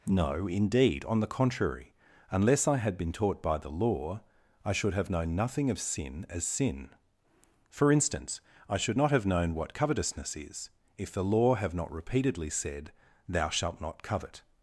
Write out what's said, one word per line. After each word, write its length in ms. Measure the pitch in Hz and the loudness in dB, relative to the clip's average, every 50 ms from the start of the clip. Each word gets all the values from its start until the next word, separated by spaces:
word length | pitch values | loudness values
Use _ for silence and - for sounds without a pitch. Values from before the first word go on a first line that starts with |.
| _ | _
No, 400 | - 98 95 82 69 71 82 98 | 2 2 4 4 2 0 -2 -2
indeed; 580 | 95 87 101 104 98 110 123 135 113 73 67 - | -2 0 0 0 2 4 6 6 4 4 0 -4
on 140 | - 113 110 | -2 0 0
the 80 | 107 | 0
contrary, 640 | - - - 131 123 127 - 104 78 62 62 - - _ _ _ _ - - _ - | -2 0 0 2 2 2 0 0 0 -2 -4 -12 -18 _ _ _ _ -20 -20 _ -4
unless 360 | - 95 101 113 139 143 - | 0 2 4 4 4 4 4
I 100 | 156 143 | 2 2
had 200 | 127 104 110 92 | 2 0 -2 -2
been 140 | 90 87 82 | -2 -4 -4
taught 300 | 82 - 107 101 92 - | -2 0 0 0 0 0
by 160 | - 85 78 | -2 -2 -2
the 120 | 76 76 73 | -2 -4 -8
Law, 520 | 76 85 110 120 101 69 67 80 95 113 - _ _ _ _ _ _ _ _ | -4 0 0 0 0 -2 -4 -8 -8 -10 -12 _ _ _ _ _ _ _ _
I 80 | 107 98 | -4 -2
should 200 | - - 101 90 | 0 0 0 0
have 160 | 101 92 80 | 0 -2 0
known 260 | 92 85 82 82 85 | 0 0 0 0 0
nothing 340 | 92 110 127 - 151 143 131 | 0 -2 -2 -2 -2 0 0
of 100 | 104 - | -2 -2
sin 460 | - - - - 78 65 67 80 104 - | -4 -6 -6 -6 -6 -8 -10 -12 -12 -8
as 160 | 85 87 - | -6 -6 -4
sin. 440 | - - - 139 117 71 67 65 - - _ _ _ _ _ _ _ _ _ _ _ _ _ _ _ | -4 -2 0 0 -2 -2 -4 -10 -14 -18 _ _ _ _ _ _ _ _ _ _ _ _ _ _ _
For 220 | - - 147 143 | 0 4 6 6
instance, 500 | 147 151 - - - 78 71 - - - _ _ - - - - | 6 6 4 2 -2 -6 -8 -10 -12 -12 _ _ -20 -20 -6 -4
I 80 | 101 | -2
should 220 | 95 - - 104 | 0 0 2 2
not 140 | 127 147 143 | 4 4 4
have 140 | 147 127 101 | 4 4 4
known 300 | 98 92 87 85 85 80 | 4 4 4 2 2 0
what 180 | 80 78 - - | -2 -6 -6 -2
covetousness 600 | - 151 147 147 101 85 - - - 78 - - | -2 0 0 2 0 0 -2 -4 -6 -10 -8 -10
is, 320 | 78 73 73 - - - - _ _ _ _ _ | -10 -12 -12 -12 -14 -14 -16 _ _ _ _ _
if 160 | - 98 - - | -10 -10 -6 -4
the 100 | 101 92 | -2 0
Law 320 | 98 104 110 117 123 127 | 2 4 4 6 4 4
have 200 | 104 104 87 85 | 2 0 -4 -2
not 160 | 87 82 - | -4 -6 -6
repeatedly 580 | - 80 - - - 131 131 139 95 85 80 78 | -8 -10 -8 -2 -2 0 0 0 -2 -2 -6 -6
said, 420 | - - - 85 71 71 73 - - _ _ _ _ _ _ | -6 -6 -6 -6 -8 -8 -12 -14 -18 _ _ _ _ _ _
"Thou 220 | - 87 87 78 82 | -2 0 0 0 0
shalt 320 | - - - 85 - - | 0 -2 -2 -4 -4 -6
not 220 | 82 78 - - - | -8 -8 -8 -10 -6
covet." 400 | - 107 90 - - - - _ _ _ _ | -4 -4 -4 -4 -8 -16 -20 _ _ _ _